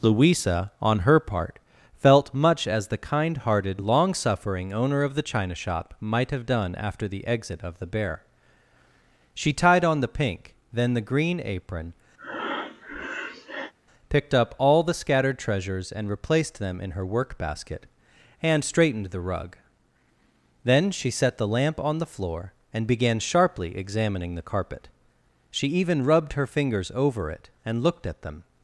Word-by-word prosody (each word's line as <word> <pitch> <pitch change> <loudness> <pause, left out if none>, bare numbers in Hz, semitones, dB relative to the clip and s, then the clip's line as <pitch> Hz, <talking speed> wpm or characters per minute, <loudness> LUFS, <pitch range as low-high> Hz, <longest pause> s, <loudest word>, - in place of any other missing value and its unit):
Louisa, 110 - +4
on 110 0 +3
her 155 - +7
part, 90 - -6 0.3
felt 140 0 +7
much 160 +5 +3
as 110 -2 -1
the - - -3
kind 155 +2 -1
hearted, 100 -6 -1
long 150 - +3
suffering 95 - -2
owner 135 +6 +1
of 140 -1 -1
the 150 - 0
china 105 -11 -3
shop 85 +2 -6
might 115 +4 -1
have 135 -5 -5
done 105 -8 -1
after 105 0 -5
the 95 0 -10
exit 115 -1 -3
of 90 -1 -10
the 90 - -9
bear. 105 +3 -4 1.1
She 150 - +1
tied 175 +2 +6
on 160 -3 +3
the 120 - 0
pink, 140 0 -4 0.2
then 120 +1 +1
the 120 - +1
green 150 +10 0
apron, 85 -3 -8 2.2
picked 145 -1 +1
up 120 -3 +3
all 145 +5 +7
the 175 +1 -1
scattered 135 -4 +1
treasures 95 -5 -4
and 105 -1 -6
replaced 160 +9 0
them 95 -3 -6
in 95 0 -8
her 95 +1 -6
work 120 +7 -3
basket, - - -8 0.6
and 155 -3 +3
straightened 145 -13 +2
the 90 0 -8
rug. 90 -1 -6 1.1
Then 145 +10 +5
she 135 -9 -3
set 130 0 +1
the 105 - -1
lamp 135 +8 +1
on 150 +3 -1
the 170 - -2
floor, 90 - -8 0.2
and 110 0 -2
began 120 -2 +2
sharply 105 - +2
examining 95 -3 -3
the 85 - -8
carpet. - - -6 0.6
She 140 - 0
even 175 -4 +1
rubbed 155 0 +4
her 140 -1 0
fingers 120 - -1
over 130 -5 0
it, - - -13
and 115 +2 -3
looked 170 0 0
at - - -11
them. 75 +3 -12
115 Hz, 160 wpm, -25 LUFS, 95-145 Hz, 2.2 s, her